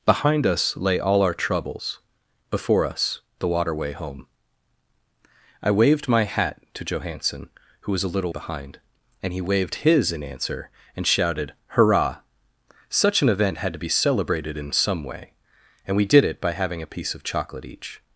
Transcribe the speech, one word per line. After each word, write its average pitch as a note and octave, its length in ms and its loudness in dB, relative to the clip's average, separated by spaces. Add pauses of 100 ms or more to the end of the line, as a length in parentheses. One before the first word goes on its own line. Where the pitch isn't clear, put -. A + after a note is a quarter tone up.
Behind D3 420 4
us - 280 0
lay F#2 240 0
all G2+ 220 4
our F2+ 140 2
troubles, - 640 -4 (500)
before G2+ 380 2
us - 340 -6 (160)
the F#2 100 -2
waterway E2 440 -2
home. C#2 340 -10 (1400)
I - 80 0
waved B2 380 4
my A2+ 160 2
hat G2 340 -2 (160)
to - 120 -10
Johansen, D#2 640 -6 (320)
who - 100 -4
was F#2 120 0
a F#2+ 40 -2
little F2+ 260 -2
behind, D2+ 500 -8 (460)
and F#2 80 -2
he F#2 80 -4
waved F#2+ 460 -2
his D3 260 4
in D#2 100 -6
answer C#2 480 -8 (260)
and F#2 80 -4
shouted E2 480 0 (180)
'Hurrah!' F#2+ 500 4 (680)
Such - 320 2
an C#3 60 6
event G2 300 2
had F#2 140 -4
to D#2+ 60 -10
be D#2+ 100 -6
celebrated E2 680 0
in C#2+ 140 -6
some F2 320 0
way, - 300 -10 (520)
and G2 120 0
we G#2 100 4
did C#3 180 8
it D#2+ 160 -2
by F2 120 -2
having F2 280 -4
a - 160 -10
piece E2+ 200 -6
of D#2+ 80 -18
chocolate D#2 400 -6
each. - 380 -14 (140)